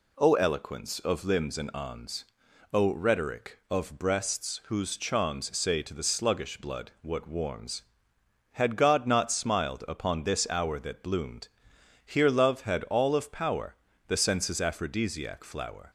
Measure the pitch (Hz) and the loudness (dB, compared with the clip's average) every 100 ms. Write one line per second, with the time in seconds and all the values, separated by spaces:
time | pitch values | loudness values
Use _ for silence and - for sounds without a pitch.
0 | _ - 151 151 90 69 - 62 53 - | _ 4 6 8 4 2 -6 -10 -8 -4
1 | 80 85 92 95 76 78 73 71 67 58 | -2 -2 2 2 2 -4 -6 -6 -8 -10
2 | 58 - - _ _ _ _ 104 101 - | -10 -12 -12 _ _ _ _ 4 4 4
3 | 104 98 73 58 - - _ 92 90 73 | 2 2 0 -6 -14 -20 _ -2 -2 -2
4 | 92 98 - - - - - 107 95 - | 2 2 0 -4 -6 -8 -4 -2 -2 -4
5 | - 120 85 69 - - 95 82 - 69 | -2 0 0 -2 -6 -2 0 0 -2 -4
6 | - - 117 92 73 - 71 64 58 _ | -2 0 0 0 -4 -10 -8 -8 -8 _
7 | 80 80 76 82 78 58 57 - _ _ | -6 -4 -4 -4 -4 -6 -10 -12 _ _
8 | _ _ _ _ _ - 123 110 143 151 | _ _ _ _ _ 0 0 4 4 4
9 | 123 120 117 - 117 101 73 65 - - | 4 2 2 -2 2 2 0 -4 -8 -4
10 | 92 82 78 95 - 87 82 73 71 - | -2 0 0 0 0 -2 -2 -4 -8 -8
11 | 90 95 67 58 - _ - _ _ _ | -2 -2 -2 -10 -18 _ -20 _ _ _
12 | - 143 147 127 131 123 107 85 - 113 | -4 4 4 6 4 2 -2 -2 0 2
13 | 135 147 - - 160 87 52 _ _ _ | 2 0 -2 -6 -2 -2 -6 _ _ _
14 | _ 90 - 95 - 85 85 - 80 98 | _ 0 2 2 0 0 -2 -2 -4 -2
15 | 110 80 60 50 - 73 60 50 50 | -2 -4 -8 -10 -12 -10 -10 -12 -20